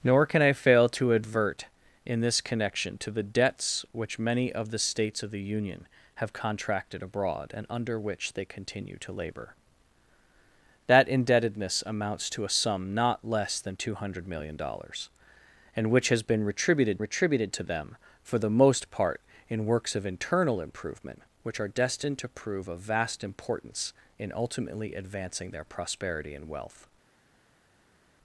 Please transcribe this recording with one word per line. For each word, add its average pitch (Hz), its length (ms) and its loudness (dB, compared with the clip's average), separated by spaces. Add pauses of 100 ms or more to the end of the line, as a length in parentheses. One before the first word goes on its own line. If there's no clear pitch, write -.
Nor 131 220 8
can 160 160 4
I 143 120 6
fail 120 360 8
to 120 240 4
advert 107 520 2 (400)
in 117 160 0
this 117 200 2
connection 104 560 -2
to - 140 -8
the 110 100 -2
debts 117 720 0
which 113 260 -6
many 120 340 0
of 107 200 -6
the 110 80 -4
States - 420 0
of 104 80 -8
the 104 120 -6
Union 101 440 -4 (300)
have - 180 -6
contracted 101 720 -4
abroad 92 520 -4
and 107 140 -8
under 117 300 -4
which 104 340 -6
they 98 120 -4
continue 98 540 -10
to - 120 -12
labor. 92 380 -8 (1400)
That 127 200 8
indebtedness 117 760 2
amounts 104 460 -4
to 107 140 -4
a 95 40 -6
sum 98 460 -2
not 120 280 2
less 107 360 -2
than 95 160 -8
two - 180 -6
hundred 92 340 -8
million 78 280 -6
dollars, 57 540 -8 (680)
and 110 160 2
which 123 180 6
has 117 140 4
been 110 200 2
retributed 107 560 2
retributed 110 540 0
to - 100 -6
them 82 340 -6 (260)
for - 160 -2
the 107 120 2
most 127 400 6
part 90 300 0 (280)
in 110 160 -2
works 113 300 0
of 101 100 -2
internal 113 560 0
improvement - 600 -10 (220)
which - 160 -8
are 107 100 -2
destined 127 520 0
to 123 80 -10
prove 98 400 -6
of 87 120 -6
vast 110 440 -2
importance - 680 -8 (260)
in 104 160 -6
ultimately 110 580 -6
advancing 95 580 -8
their 78 120 -10
prosperity 80 680 -6
and 76 160 -12
wealth. - 420 -12 (1300)